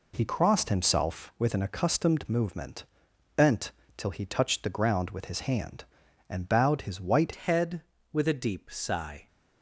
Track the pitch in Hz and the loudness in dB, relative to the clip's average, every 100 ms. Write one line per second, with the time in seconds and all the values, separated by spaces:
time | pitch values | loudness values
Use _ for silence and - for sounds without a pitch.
0 | _ - 113 - 180 214 - 98 - 76 | _ -2 -2 4 4 4 2 2 2 2
1 | 78 - - _ 117 98 98 - 170 - | 0 -4 -16 _ 0 0 -2 0 -2 2
2 | 170 160 - 117 104 - 65 - - _ | 2 0 0 0 0 -4 -8 -12 -18 _
3 | _ _ _ - 147 110 - _ _ - | _ _ _ 4 4 4 -4 _ _ -6
4 | 101 92 98 - 131 - 104 95 113 98 | -6 -4 -4 0 0 0 -4 0 2 2
5 | 90 82 - 90 - 120 - - - _ | -2 -6 -8 -6 -2 -4 -4 -12 -20 _
6 | _ _ _ 95 90 113 135 151 - 90 | _ _ _ -8 2 4 4 0 -4 -8
7 | 92 127 165 - - 170 170 170 _ _ | 2 2 2 -4 0 0 0 -6 _ _
8 | _ 151 151 139 120 90 - - - 90 | _ 0 0 0 -2 -4 -10 -10 -4 -4
9 | 78 76 - _ _ _ | -4 -12 -18 _ _ _